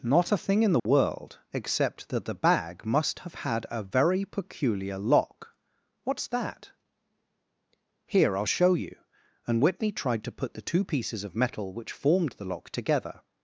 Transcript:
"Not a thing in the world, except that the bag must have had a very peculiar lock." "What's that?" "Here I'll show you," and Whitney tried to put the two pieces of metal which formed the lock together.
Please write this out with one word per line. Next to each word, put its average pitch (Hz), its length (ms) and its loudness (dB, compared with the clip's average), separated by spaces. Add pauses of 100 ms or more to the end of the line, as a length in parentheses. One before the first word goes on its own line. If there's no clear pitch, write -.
"Not 151 280 2
a 208 60 2
thing 202 260 0
in 208 80 2
the 123 180 2
world, 123 480 2 (160)
except - 560 -4
that 113 160 -2
the 110 80 -4
bag 95 500 0
must 131 360 0
have - 160 -12 (100)
had 117 240 -2
a 113 140 -4
very 165 420 2
peculiar 98 720 -2
lock." 107 580 0 (500)
"What's 269 240 -4
that?" 226 420 -6 (1400)
"Here 123 300 4
I'll 110 200 0
show 180 180 4
you," 104 200 -6 (500)
and 117 160 2
Whitney 185 300 2
tried 117 320 -2
to - 80 -6
put - 220 -6
the 117 80 -10
two 190 240 0
pieces 110 400 -4
of 90 100 -10
metal 107 380 -2
which 110 180 -8
formed 165 460 0
the 98 80 -8
lock 92 240 -6
together. 120 540 -4 (200)